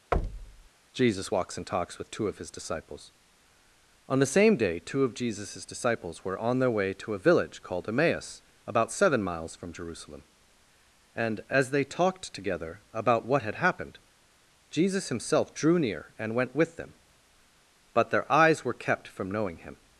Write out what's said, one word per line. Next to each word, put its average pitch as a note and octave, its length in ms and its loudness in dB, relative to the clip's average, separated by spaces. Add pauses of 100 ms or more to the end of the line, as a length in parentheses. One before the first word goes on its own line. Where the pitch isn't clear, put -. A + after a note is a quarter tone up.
(920)
JESUS G2+ 400 2
WALKS F#2 280 -2
AND F2+ 100 -8
TALKS F2 320 -4
WITH - 120 -12
TWO G#2+ 160 -4
OF F#2 100 -4
HIS - 140 -14
DISCIPLES - 600 -10 (960)
On C3+ 120 2
the C3+ 60 6
same G#3 300 6
day F2+ 240 0
two C3+ 240 -2
of A#2+ 100 0
Jesus' G2+ 520 -6
disciples F#2+ 580 -4
were F#2+ 160 -4
on A#2+ 200 0
their B2+ 120 4
way G2 220 0
to - 200 -8
a G2 60 -4
village A2+ 420 4
called F2+ 280 -6
Emmaus, A#2 520 0 (240)
about A2+ 260 2
seven D3+ 300 4
miles E2+ 340 -6
from F2 180 -12
Jerusalem; D#2+ 500 -12 (920)
and A2+ 240 -2 (100)
as C3 220 2
they C#3 120 2
talked F#3 480 -2
together F2+ 500 -6 (120)
about A2+ 320 2
what C3 160 2
had G#2 140 -6
happened, - 420 -2 (720)
Jesus F#3+ 380 0
himself A#2+ 440 0
drew E3+ 280 2
near F#2+ 400 -4
and A2 160 -4
went B2 180 -2
with D#3+ 220 0
them; - 180 -14 (1000)
but A2+ 200 2
their A2 200 0
eyes D#3+ 320 6
were A#2+ 100 -2
kept - 340 -2
from G2 200 -8
knowing F#2+ 300 -2
him. - 200 -18 (220)